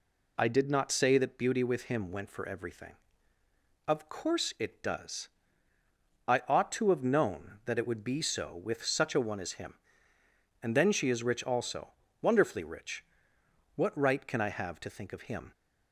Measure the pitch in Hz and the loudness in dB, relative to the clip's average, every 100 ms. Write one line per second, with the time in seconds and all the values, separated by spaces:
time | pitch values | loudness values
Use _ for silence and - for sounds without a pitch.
0 | _ _ _ - 117 120 139 139 131 - | _ _ _ -2 2 4 4 0 0 2
1 | 131 135 127 - 123 127 123 120 - 120 | 6 6 4 0 0 2 0 -2 -2 -4
2 | 90 98 101 - - 95 87 - 85 73 | -2 -6 -8 -10 -8 -8 -10 -12 -20 -20
3 | _ _ _ _ _ _ _ _ - 151 | _ _ _ _ _ _ _ _ -2 -2
4 | - - 320 330 - - 107 _ 104 80 | -2 -6 -2 0 -2 -4 -6 _ -4 -4
5 | - - - _ _ _ _ _ _ _ | -8 -12 -12 _ _ _ _ _ _ _
6 | _ _ - 127 - 151 196 - 214 165 | _ _ 2 2 4 2 2 0 2 4
7 | 127 143 127 80 85 - - 113 117 113 | 4 2 2 -2 -14 -12 -2 -2 0 -4
8 | 104 147 - - 76 85 98 113 - - | -2 -2 -2 -4 -6 -8 -6 -4 -2 0
9 | 156 151 110 101 87 - 82 - _ _ | 2 2 0 -4 -6 -8 -14 -16 _ _
10 | _ _ _ _ _ _ 117 117 185 202 | _ _ _ _ _ _ 0 4 4 2
11 | 135 120 117 117 131 123 - 82 - _ | 0 0 0 -2 -2 -2 -2 -8 -12 _
12 | _ _ 185 220 175 101 80 80 - - | _ _ 4 6 4 0 -8 -10 -10 -12
13 | _ _ _ _ _ _ _ - 147 - | _ _ _ _ _ _ _ -2 -2 2
14 | 139 131 - 120 104 - 104 113 - - | 2 2 -2 0 0 -2 -6 -6 -12 -10
15 | 101 - - 98 65 _ _ _ _ | -12 -12 -8 -8 -8 _ _ _ _